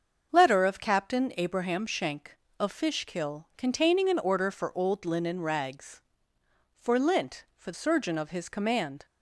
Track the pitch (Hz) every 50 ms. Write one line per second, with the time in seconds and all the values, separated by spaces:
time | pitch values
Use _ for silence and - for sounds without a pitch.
0 | _ _ _ _ _ _ - 339 359 302 214 185 185 190 190 - - 226 202 196
1 | - _ - 254 262 254 - 180 175 175 190 185 175 185 170 185 220 214 - -
2 | - 156 147 147 _ - - _ _ _ _ _ 208 196 - - 320 320 294 -
3 | - - - 180 151 143 147 - - _ _ - - 254 247 - 320 330 349 381
4 | 381 381 370 - - 185 190 185 190 196 - - 180 151 - 180 185 185 202 196
5 | - 170 165 170 170 170 175 185 170 156 156 151 135 135 135 143 - - - -
6 | _ _ _ _ _ _ _ _ _ _ _ _ _ _ _ _ _ 247 240 247
7 | 269 320 381 302 143 127 - - - _ _ _ - 196 170 - - 302 339 311
8 | 226 180 165 156 151 151 175 180 165 - - 208 202 220 247 233 175 143 139 143
9 | - _ _ _